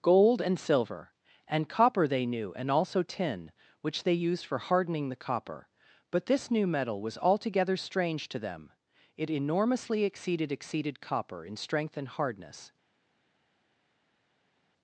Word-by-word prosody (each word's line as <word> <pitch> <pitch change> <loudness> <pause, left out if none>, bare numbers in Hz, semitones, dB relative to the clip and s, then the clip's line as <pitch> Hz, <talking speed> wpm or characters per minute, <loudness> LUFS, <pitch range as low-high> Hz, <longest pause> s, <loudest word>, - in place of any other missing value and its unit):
Gold 200 +7 +8
and 180 -1 +1
silver - - 0 0.3
and 155 0 0
copper 225 -8 +5
they 130 -3 0
knew, 120 -3 -4
and 130 +2 -3
also 175 +5 +3
tin, 145 - -4 0.3
which 155 0 -3
they 180 -3 +4
used 170 0 0
for - - -3
hardening 170 -6 +1
the 130 - -6
copper. - - -6 0.4
But 175 0 0
this 265 -1 +1
new 215 -4 +3
metal 130 - -1
was 110 +1 -6
altogether 190 0 +3
strange 170 -4 -2
to 130 - -5
them. 80 - -9 0.5
It 155 +1 -3
enormously 210 - +1
exceeded 175 -5 -2
exceeded 150 0 -4
copper - - -5
in 105 - -11
strength 155 +5 -3
and 140 -2 -5
hardness. 125 - -6
160 Hz, 140 wpm, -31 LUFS, 140-185 Hz, 0.5 s, Gold